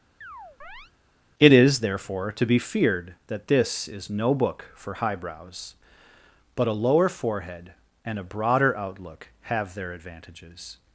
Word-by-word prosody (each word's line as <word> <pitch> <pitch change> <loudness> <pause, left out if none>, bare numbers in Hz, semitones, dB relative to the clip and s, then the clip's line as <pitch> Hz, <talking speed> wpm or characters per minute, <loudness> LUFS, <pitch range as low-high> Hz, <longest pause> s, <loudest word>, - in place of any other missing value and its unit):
It 150 -2 +10
is, 130 0 +7
therefore, 100 -1 -5
to 120 +3 -2
be 120 +1 +4
feared 90 - -2
that 105 -2 -10
this 135 -5 +1
is 100 -2 -13
no 110 +6 0
book 135 -3 -3
for - - -12
highbrows. 90 +3 -8 0.8
But 125 -2 0
a 105 -1 -3
lower 155 +9 +3
forehead 90 - -8 0.3
and 110 -2 -6
a 100 - -9
broader 115 +8 +1
outlook 95 -5 -12
have 105 -6 -5
their 95 -4 -9
advantages. 85 0 -17
105 Hz, 130 wpm, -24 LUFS, 90-120 Hz, 0.8 s, It